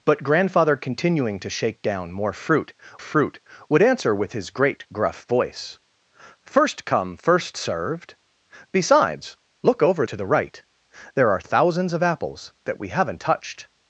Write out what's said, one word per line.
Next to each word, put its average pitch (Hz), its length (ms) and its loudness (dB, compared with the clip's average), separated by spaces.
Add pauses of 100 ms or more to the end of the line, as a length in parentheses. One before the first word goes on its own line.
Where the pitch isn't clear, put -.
But 151 200 2
grandfather 160 540 4
continuing 131 640 -2
to 104 100 -8
shake - 320 -4
down 92 280 -2
more 98 220 -2
fruit - 400 -2 (240)
fruit - 420 -2 (300)
would 151 100 6
answer 214 340 4
with 101 180 -2
his 98 180 -8
great - 420 -2
gruff 95 320 -4
voice, - 540 -4 (640)
"First - 420 -4
come, 92 320 -2
first 175 400 -2
served! 110 600 -8 (540)
Besides, 165 680 2 (240)
look - 200 2
over 160 240 2
to 110 140 -4
the 98 80 -6
right! 101 380 -2 (520)
There 127 140 4
are 92 120 2
thousands 165 520 0
of 165 80 -2
apples 151 540 -4 (100)
that - 140 -6
we 98 100 -8
haven't 107 340 -2
touched!" - 500 -4 (220)